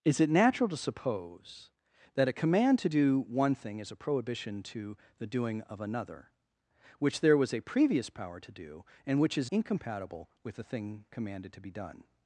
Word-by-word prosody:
Is 150 -4 +3
it 160 -1 +5
natural 240 +8 +6
to 155 - -5
suppose, 85 -8 -7 0.5
that 135 -1 +4
a 130 - +1
command 215 - +4
to 185 - 0
do 140 -5 +3
one 135 +2 +2
thing 110 -4 -11
is 105 - -11
a - - -14
prohibition 120 -7 -4
to 105 0 -11 0.2
the 115 - -8
doing 115 -1 -3
of 110 -1 -15
another, 110 +1 -8 0.7
which 140 -1 +1
there 155 -2 +8
was 130 -2 +1
a 115 - -2
previous 255 - +2
power 90 0 -12
to - - -18
do, 75 +2 -16 0.2
and 135 +1 +1
which 155 +1 +3
is 135 -4 -2
incompatible 150 - -4
with - - -11
the - - -9
thing 105 -3 -9
commanded 100 -4 -9
to - - -18
be 100 0 -14
done? - - -13
125 Hz, 190 wpm, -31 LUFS, 105-150 Hz, 0.7 s, there